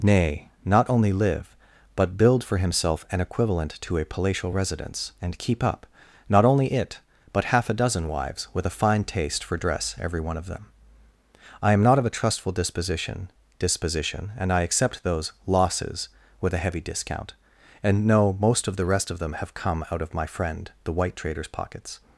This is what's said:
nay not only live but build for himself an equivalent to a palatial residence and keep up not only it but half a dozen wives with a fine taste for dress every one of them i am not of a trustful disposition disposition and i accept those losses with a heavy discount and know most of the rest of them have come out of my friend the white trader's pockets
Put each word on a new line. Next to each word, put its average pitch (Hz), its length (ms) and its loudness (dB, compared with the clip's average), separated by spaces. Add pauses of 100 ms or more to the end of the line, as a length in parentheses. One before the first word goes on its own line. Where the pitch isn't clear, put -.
nay 90 440 4 (180)
not 104 240 4
only 110 240 4
live 95 420 0 (400)
but 92 220 0
build 117 260 6
for 101 140 -2
himself 87 540 0
an 92 100 -2
equivalent 87 600 -2
to 87 180 -2
a 76 60 -2
palatial 92 460 -4
residence - 720 -6
and 87 180 -6
keep - 240 -2
up - 240 -2 (440)
not 101 160 8
only 135 260 4
it - 280 -4 (340)
but - 180 0
half 120 160 2
a 113 60 -2
dozen 110 340 0
wives 69 460 -6
with 92 120 -2
a 92 100 -2
fine 107 280 2
taste - 400 -4
for 85 140 -4
dress - 420 -4
every 82 220 -4
one 82 160 -6
of 82 80 -10
them - 220 -12 (920)
i 104 120 6
am 101 100 6
not 127 140 6
of 123 80 0
a 110 100 -2
trustful - 360 -2
disposition 90 800 -4 (280)
disposition 85 800 -4
and 92 160 0
i 90 80 4
accept - 420 0
those 82 300 -2 (120)
losses - 600 0 (320)
with 92 140 0
a 87 100 -4
heavy 87 180 -4
discount - 540 -8 (480)
and 104 240 2
know 104 320 4
most 110 300 2
of 95 80 -6
the 95 80 -2
rest 95 260 0
of 87 80 -8
them 78 140 -4
have - 220 -10
come 82 360 -2
out 85 120 -4
of 82 120 -8
my 80 120 -2
friend 85 440 -6 (140)
the 85 80 -4
white 90 240 -2
trader's 78 320 -8
pockets - 500 -12 (180)